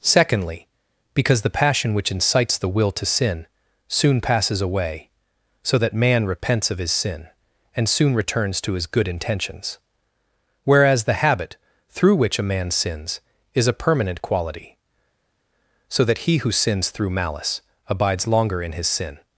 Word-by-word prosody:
Secondly, 95 - +3 0.5
because 135 -5 +3
the - - -2
passion 135 -6 +2
which 100 -1 -1
incites 110 +6 +3
the 95 - -3
will 105 +1 +1
to 100 0 -6
sin, 100 -10 0 0.4
soon 140 -4 +3
passes 110 -4 +1
away, 90 -5 -4 0.5
so - - +2
that 115 -3 0
man 120 0 +3
repents 105 +4 -1
of 100 - -6
his 85 -2 -2
sin, - - -2 0.5
and 115 -2 0
soon 140 +4 +3
returns 100 -2 -1
to 105 - -4
his 90 -2 -3
good 110 -1 0
intentions; 90 +2 -5 0.9
whereas 140 -3 +6
the - - -1
habit, - - +1 0.4
through 195 +3 +5
which 120 - +1
a 100 - -2
man 95 -2 -3
sins, 80 -1 -2 0.3
is 125 -1 +2
a 125 - +1
permanent 120 - -1
quality, - - -5 1.1
so 130 - +2
that 115 +6 -1
he 165 -1 +4
who 125 -4 -2
sins 100 -4 +2
through 105 -3 -4
malice, 90 -6 -3 0.3
abides 100 0 -1
longer 110 -5 +1
in 85 -2 -7
his 85 0 -2
sin. 80 -7 -2
105 Hz, 160 wpm, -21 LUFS, 90-120 Hz, 1.1 s, whereas